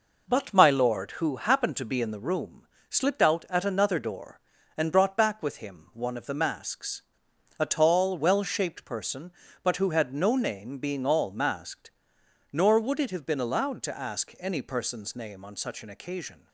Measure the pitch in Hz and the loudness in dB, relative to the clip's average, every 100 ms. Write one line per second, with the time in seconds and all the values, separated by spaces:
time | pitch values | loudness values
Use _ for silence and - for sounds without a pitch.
0 | _ _ - 254 - 190 156 139 123 104 | _ _ -2 -2 4 8 8 8 4 2
1 | 98 - 160 127 - 269 202 131 127 127 | -4 -2 -2 -2 0 2 2 -2 -2 -2
2 | 113 107 120 180 98 - _ _ _ - | -2 -2 -2 -2 -4 -12 _ _ _ -2
3 | 269 277 165 165 - 180 196 190 202 165 | -2 4 4 4 -2 -2 0 2 2 2
4 | 110 95 - - _ _ _ - 160 190 | -2 -6 -12 -18 _ _ _ -4 2 4
5 | 190 214 214 208 151 - 104 90 78 113 | 4 2 0 0 -6 -6 -12 -14 -18 -6
6 | 120 123 113 143 156 90 - - - - | -4 -4 -6 -2 -2 -4 -10 -10 -10 -12
7 | _ _ _ _ _ _ 156 - 160 180 | _ _ _ _ _ _ -4 4 4 6
8 | 190 175 156 202 196 - 180 - - 113 | 2 2 2 2 0 -2 -4 -4 -8 -6
9 | - 131 175 _ - - 180 175 190 160 | -6 -10 -12 _ -20 -2 -2 0 0 2
10 | 131 139 190 262 185 98 107 139 143 143 | 0 0 2 2 0 -4 -8 -6 -4 -2
11 | 131 160 107 104 139 90 82 - - _ | 2 2 0 -2 -2 -2 -10 -18 -20 _
12 | _ _ _ _ _ 143 196 220 220 285 | _ _ _ _ _ 2 4 4 2 -2
13 | 277 180 143 143 120 147 277 185 151 - | -2 -4 -4 -2 0 0 -2 -6 -8 -6
14 | 127 104 - - 185 170 - 127 107 117 | -6 -6 -8 -8 -6 -6 -4 -4 -4 -8
15 | 101 123 110 98 98 101 127 - 110 101 | -10 -10 -10 -12 -14 -8 -8 -10 -14 -14
16 | - 185 143 - _ | -8 -8 -8 -16 _